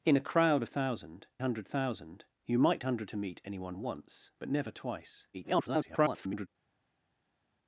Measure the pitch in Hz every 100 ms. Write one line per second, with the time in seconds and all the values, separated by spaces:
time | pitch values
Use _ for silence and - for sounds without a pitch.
0 | - 139 139 170 165 147 117 143 135 113
1 | 78 85 - _ 127 110 - 139 131 107
2 | 82 98 - _ - 120 151 170 131 117
3 | 104 107 101 85 - 98 92 90 123 76
4 | - - - _ 139 147 131 - 131 90
5 | - - - 95 - 180 - 156 - -
6 | 151 107 98 101 98 _ _ _ _ _
7 | _ _ _ _ _ _